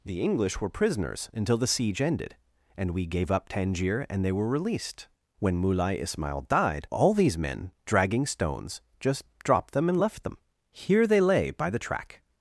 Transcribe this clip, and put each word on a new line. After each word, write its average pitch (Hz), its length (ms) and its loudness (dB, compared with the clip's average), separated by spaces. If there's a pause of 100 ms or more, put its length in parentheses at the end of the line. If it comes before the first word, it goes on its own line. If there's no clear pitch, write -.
"The 92 180 -6
English 123 380 0
were 101 100 -4
prisoners 107 640 -2
until 110 240 2
the 120 100 0
siege 110 340 -2
ended, 143 360 -2 (400)
and 92 140 -2
we 90 140 -2
gave 87 280 0
up 95 160 -2
Tangier 95 600 -2
and 98 160 -2
they 95 80 0
were 104 160 -2
released. 165 600 -4 (300)
When 90 220 2
Mulai 92 380 2
Ismail 71 440 -6
died, 107 480 -2
all 170 220 4
these 170 240 2
men 73 340 -6 (140)
dragging 107 400 2
stones 69 560 -4 (200)
just 139 240 -2 (180)
dropped - 300 2
them 160 160 2
and 180 120 2
left 208 240 0
them - 140 -8 (340)
here 220 360 4
they 208 140 6
lay 160 300 4
by - 200 -4
the - 80 -2
track. - 420 -6 (200)